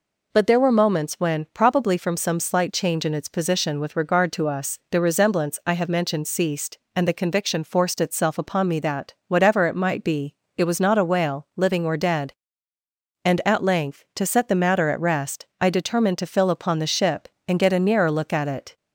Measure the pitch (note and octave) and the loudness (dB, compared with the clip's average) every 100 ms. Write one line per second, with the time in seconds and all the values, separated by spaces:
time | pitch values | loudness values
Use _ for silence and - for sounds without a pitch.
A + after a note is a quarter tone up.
0 | _ _ _ G#3+ G3+ A#3+ C4 A3 G#3+ F3 | _ _ _ 0 4 4 4 4 4 2
1 | D3+ - F3 D#3 D#3 - A3+ C#4+ A3 F3+ | -4 -4 -2 -2 -6 2 2 2 0 -2
2 | F3+ E3+ - E3+ - F3+ F3+ - F3+ E3 | -2 -4 -2 -2 0 -2 -2 -2 -2 -2
3 | D#3 D3+ - - E3 F3+ E3+ D3 D3+ - | -2 -4 -6 -4 -2 -2 -2 -4 -4 -4
4 | D#3 F3+ F3 - D3+ C#3 C#3 - _ F3 | 0 0 0 -2 -4 -4 -8 -10 _ 0
5 | E3+ E3 G#3 F#3 D3 - - F3 F3 E3+ | 2 2 2 2 -2 -4 -4 -2 -2 -2
6 | F3 D#3 D3+ - E3 D3 - - _ F#3+ | -2 -4 -4 -2 -2 -2 -8 -14 _ -2
7 | F3+ E3 F3 G3 - E3 D#3 F3+ F3+ - | -2 0 -2 -2 -2 -6 -2 0 0 -2
8 | E3 - D#3+ E3 D#3 G3 F#3 D#3+ D3+ C#3+ | -4 0 -2 -2 -4 -2 0 -2 -2 -6
9 | - _ _ F3 F#3+ G#3+ E3+ F3 F#3 - | -10 _ _ 4 4 4 0 0 -2 -2
10 | - D3+ C#3+ _ _ - F3 E3+ F#3+ A3 | -2 -2 -4 _ _ -2 -2 2 2 2
11 | E3+ F3+ D#3 C#3 - - F#3 F3+ E3 D#3+ | 2 0 0 -4 -10 -2 0 0 -2 0
12 | F3 D#3+ C#3 _ _ _ _ _ _ _ | 0 -2 -4 _ _ _ _ _ _ _
13 | _ _ F3+ F3 G3 G#3+ F#3+ F3+ C#3+ - | _ _ 0 2 2 0 0 0 -2 -10
14 | _ - F#3+ A#3+ A#3+ F#3 F3+ F#3 D#3 - | _ -6 0 0 2 0 2 2 0 0
15 | E3+ D#3 C#3 - - _ F#3 F3+ - A#3 | 0 -2 -4 -12 -16 _ 0 0 -2 0
16 | G#3+ F3+ F3+ - F#3 E3 - D#3+ D#3 - | 0 0 -2 0 2 0 -2 -2 -2 0
17 | F#3 C#3+ - _ - F3+ F#3 F3+ F#3 A3 | 0 -2 -10 _ -4 2 2 2 2 2
18 | E3 D#3 D#3 D#3+ C#3+ C3+ - _ _ | 2 0 -2 -4 -2 -6 -10 _ _